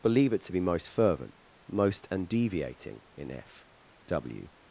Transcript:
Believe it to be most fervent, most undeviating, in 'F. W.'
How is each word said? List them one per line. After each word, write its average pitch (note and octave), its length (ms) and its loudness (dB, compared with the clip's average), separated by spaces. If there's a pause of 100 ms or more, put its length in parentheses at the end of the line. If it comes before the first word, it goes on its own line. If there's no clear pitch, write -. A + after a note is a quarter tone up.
Believe A#2 300 4
it G2+ 80 -2
to - 100 -10
be F#2 80 0
most F2 300 0
fervent, D#2 460 2 (320)
most G2+ 440 2
undeviating, F#2 880 -4 (140)
in C#2 160 -10
'F. - 360 -14 (400)
W.' A#1 440 -4 (200)